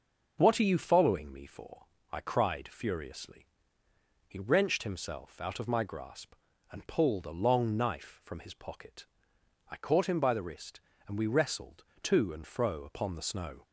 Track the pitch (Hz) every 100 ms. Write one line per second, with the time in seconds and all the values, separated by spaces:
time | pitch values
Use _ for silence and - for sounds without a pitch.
0 | _ _ _ - 185 220 202 180 - 175
1 | 151 87 71 67 71 - - - _ _
2 | _ 76 - 123 101 76 67 - 113 85
3 | 69 - - - _ _ _ _ _ _
4 | _ _ _ 95 98 175 202 - 110 90
5 | - 69 67 - 87 - 113 120 101 76
6 | 64 - - - _ _ _ 104 - -
7 | 156 101 85 82 113 123 117 107 120 78
8 | - - - 85 - - - - - -
9 | - _ _ _ _ _ _ - - 160
10 | 185 175 135 113 87 73 - - _ _
11 | - 101 110 131 147 - - - _ _
12 | - 185 98 78 78 - 117 78 69 -
13 | 101 82 - 101 82 65 _